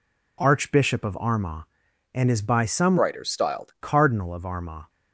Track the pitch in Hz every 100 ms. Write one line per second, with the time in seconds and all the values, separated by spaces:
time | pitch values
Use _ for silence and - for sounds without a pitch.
0 | _ _ _ - 131 143 - 143 - -
1 | 107 92 117 113 90 78 - _ _ _
2 | _ 123 127 117 104 117 113 - 180 180
3 | 92 62 - - 80 65 - _ - 147
4 | 151 110 87 87 92 90 87 80 78 _
5 | _